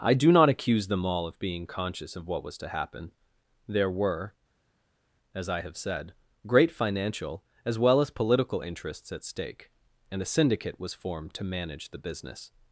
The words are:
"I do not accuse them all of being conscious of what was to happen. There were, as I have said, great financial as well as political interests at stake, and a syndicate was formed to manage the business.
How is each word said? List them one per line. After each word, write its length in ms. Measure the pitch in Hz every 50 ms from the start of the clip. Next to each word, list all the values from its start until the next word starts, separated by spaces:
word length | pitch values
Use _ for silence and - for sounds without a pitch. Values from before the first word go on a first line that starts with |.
| -
"I 120 | 113 131
do 160 | 127 143 165
not 180 | 175 170 160 147
accuse 380 | 131 - - 120 117 110 98
them 180 | 92 101 92 90
all 220 | 92 90 87 85
of 100 | 82 -
being 300 | _ 101 95 87 87 85
conscious 480 | - - - 92 90 85 - 78 73 -
of 120 | 90 82
what 160 | 87 87 76 71
was 140 | 78 -
to 120 | - 78 71
happen. 420 | - 78 73 - - - 85 - _ _ _ _ _ _ _ _ _ _ _
There 240 | - 104 101 98 95
were, 420 | 92 92 101 98 85 80 95 110 _ _ _ _ _ _ _ _ _ _ _ _ _ _ _ _ _ _ _ _
as 160 | _ 95 90 92
I 120 | 90 85
have 180 | 82 85 82
said, 360 | - - 104 92 76 80 - - _ _ _ _ _ -
great 240 | 104 120 127 165 165
financial 720 | - - 117 104 101 98 98 107 104 - - 73 76 - _ _ _ _ _
as 140 | 120 117
well 240 | 113 117 123 127 143
as 80 | 147 -
political 520 | _ - 113 110 123 127 - - - 90
interests 520 | 69 87 85 - - 78 73 - _ - -
at 100 | 78 -
stake, 480 | - - - 87 62 - - - _ _ _ _ _ _ _ _ _
and 120 | 95 98 92
a 20 |
syndicate 560 | - - 160 156 135 110 - - 92 - _
was 140 | 90 90 -
formed 400 | _ - 95 85 80 80 80 -
to 80 | - 98
manage 480 | 92 92 90 87 82 73 76 - -
the 80 | - 69
business. 540 | - 85 76 - - 64 60 - - - _ _ _ _